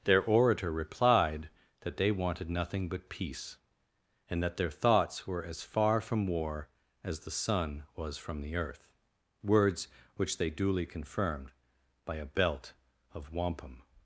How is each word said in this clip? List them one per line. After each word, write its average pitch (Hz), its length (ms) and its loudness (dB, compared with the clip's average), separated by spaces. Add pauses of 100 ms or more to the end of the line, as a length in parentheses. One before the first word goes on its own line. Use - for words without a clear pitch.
Their 95 200 6
orator 107 480 4
replied 80 760 2 (320)
that 80 160 -6
they 98 140 4
wanted 90 380 -2
nothing 87 400 -2
but 90 200 -6
peace, - 480 -8 (720)
and 85 120 0
that 87 160 -2
their 85 140 0
thoughts 107 560 2
were 87 160 -4
as 85 200 -10
far 110 380 2
from 107 240 -2
war 78 440 -4 (340)
as 82 180 -6
the - 100 -14
sun 80 520 -2 (120)
was 78 220 -6
from 76 240 -8
the 76 140 -6
earth, 80 380 -6 (500)
words 101 440 4 (280)
which 95 220 -2
they 85 120 0
duly 92 360 0
confirmed 78 680 -4 (540)
by 80 100 -4
a 78 100 -6
belt 78 480 0 (400)
of 76 180 -10
wampum. 78 520 -4 (220)